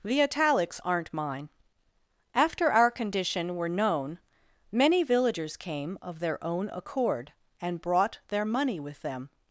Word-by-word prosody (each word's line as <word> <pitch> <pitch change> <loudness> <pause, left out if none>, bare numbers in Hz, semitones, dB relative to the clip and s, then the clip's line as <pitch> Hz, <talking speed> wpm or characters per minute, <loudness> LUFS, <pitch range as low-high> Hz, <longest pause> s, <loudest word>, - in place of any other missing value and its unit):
The 250 +8 +2
italics 290 - +3
aren't 175 -2 -1
mine: 150 -2 -5 0.8
"After 320 0 +3
our 235 +2 +7
condition 190 -6 -2
were 170 -1 -2
known 170 -5 0 0.5
many 305 +10 +5
villagers 240 - +1
came 160 +2 -7
of 175 -3 -10
their 165 -3 -3
own 175 +5 -3
accord 180 - -3 0.3
and 175 -1 -5
brought 180 +5 +2
their 205 0 -1
money 240 - 0
with 145 0 -11
them." 130 +1 -7
180 Hz, 140 wpm, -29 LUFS, 160-240 Hz, 0.8 s, our